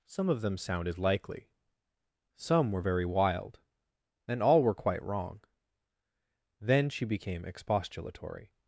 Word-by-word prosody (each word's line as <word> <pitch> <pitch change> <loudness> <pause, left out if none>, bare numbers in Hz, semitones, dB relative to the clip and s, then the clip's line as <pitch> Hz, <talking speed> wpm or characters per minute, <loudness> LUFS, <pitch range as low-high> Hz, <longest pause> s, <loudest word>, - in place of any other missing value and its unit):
Some 195 -2 -3
of 145 -9 +1
them 100 -3 -2
sounded 90 -2 -4
likely, 95 +2 -2 0.8
some 165 -9 +2
were 95 -2 -2
very 90 -1 0
wild, 90 0 0 0.7
and 120 +1 -3
all 160 -2 +7
were 110 -4 +3
quite - - -2
wrong. 100 +1 -6 1.2
Then 135 +6 +4
she 130 - -4
became 95 -5 -5
expostulatory. - - -6
100 Hz, 125 wpm, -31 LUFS, 90-120 Hz, 1.2 s, all